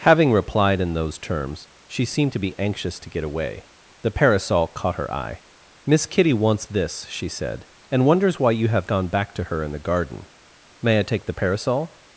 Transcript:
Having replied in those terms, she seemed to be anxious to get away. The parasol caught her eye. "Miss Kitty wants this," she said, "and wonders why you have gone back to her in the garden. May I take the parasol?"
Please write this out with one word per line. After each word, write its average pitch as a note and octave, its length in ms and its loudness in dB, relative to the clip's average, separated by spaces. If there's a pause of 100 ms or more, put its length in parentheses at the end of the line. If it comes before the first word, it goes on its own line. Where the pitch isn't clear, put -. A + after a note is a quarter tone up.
Having D#3+ 300 6
replied G2 500 4
in F2 120 0
those D#2+ 260 -2
terms, D2 480 -6 (180)
she - 200 -4
seemed C#3+ 280 -2
to A2+ 60 -4
be F#2+ 180 -4
anxious G2 420 -4
to - 100 -18
get D#2+ 140 -4
away. D2+ 460 -6 (320)
The A2+ 80 0
parasol G2+ 580 2
caught - 280 -4
her - 180 -6
eye. A#1+ 300 -8 (420)
"Miss D3+ 220 2
Kitty E3+ 260 2
wants G#2+ 320 2
this," - 400 -4
she - 240 -8
said, A#1 380 -8 (240)
"and B2+ 120 2
wonders C#3+ 360 4
why B2+ 100 4
you A2+ 200 2
have G#2+ 200 0
gone F#2+ 220 0
back G2+ 260 -2
to F#2 100 -4
her D#2+ 180 -4
in D2 100 -6
the D2+ 60 -8
garden. D#2 480 -4 (560)
May A2+ 160 2
I G2+ 40 2
take G2+ 220 -2
the - 80 -6
parasol?" B2 720 -4 (120)